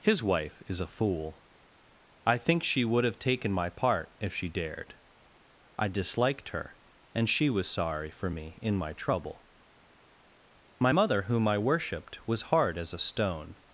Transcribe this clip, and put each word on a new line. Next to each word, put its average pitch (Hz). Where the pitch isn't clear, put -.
His 208
wife 85
is 90
a 87
fool. 80
I 120
think 170
she -
would 117
have 117
taken 127
my 90
part 101
if 98
she -
dared. 80
I 107
disliked 117
her, -
and 113
she 151
was 98
sorry 78
for 92
me 80
in 107
my 78
trouble. 80
My 127
mother, 151
whom 113
I 104
worshipped, 117
was 113
hard 113
as 85
a 87
stone. 85